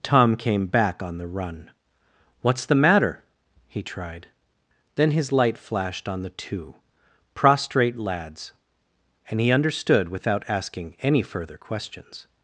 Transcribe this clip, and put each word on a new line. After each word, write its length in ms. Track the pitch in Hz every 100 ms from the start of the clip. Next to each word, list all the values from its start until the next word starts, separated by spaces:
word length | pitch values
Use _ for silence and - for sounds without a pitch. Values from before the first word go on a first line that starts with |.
Tom 320 | - 139 117
came 320 | 113 120 104 95
back 360 | 120 104 -
on 160 | 90 85
the 100 | 87
run. 420 | 95 90 80 76 _ _ _ _ _ _ _
"What's 240 | 120 127 -
the 100 | 139
matter?" 480 | 151 196 104 - _ _ _ _ _
he 140 | 110
tried. 460 | - - 87 82 - _ _ _ _ _ _ -
Then 160 | 156
his 200 | 151 135
light 260 | 135 120 113
flashed 500 | - 107 92 92 -
on 140 | 95
the 80 | 92
two 460 | - - 98 73 - _ _ _ _ _
prostrate 640 | - 139 139 - 139 120 120
lads, 560 | 104 87 80 76 - _ _ _ _ _ _ _ -
and 100 | 113
he 120 | 120
understood 580 | 127 156 - - 123 85
without 340 | 92 117 104 -
asking 480 | 101 - - 82 -
any 220 | 135 147
further 340 | 95 92 80 76
questions. 720 | - 107 - - - - - _